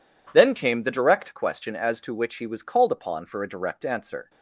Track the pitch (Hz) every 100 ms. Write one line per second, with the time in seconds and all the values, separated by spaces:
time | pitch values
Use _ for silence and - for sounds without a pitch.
0 | _ _ - 156 247 254 131 117 117 127
1 | 127 190 - - 92 - - 101 113 117
2 | - 110 117 - 117 110 - 240 247 -
3 | 95 80 85 104 101 95 90 - 139 117
4 | - 65 - _